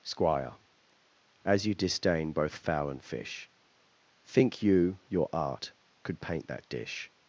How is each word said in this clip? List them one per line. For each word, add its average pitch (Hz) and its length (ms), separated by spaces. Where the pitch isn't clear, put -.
'Squire. 69 500
As 101 220
you 107 80
disdain 82 580
both 76 220
fowl 73 340
and 67 140
fish. - 460
Think - 380
you 95 360
your 87 240
art 71 400
could - 180
paint 82 260
that 62 220
dish - 420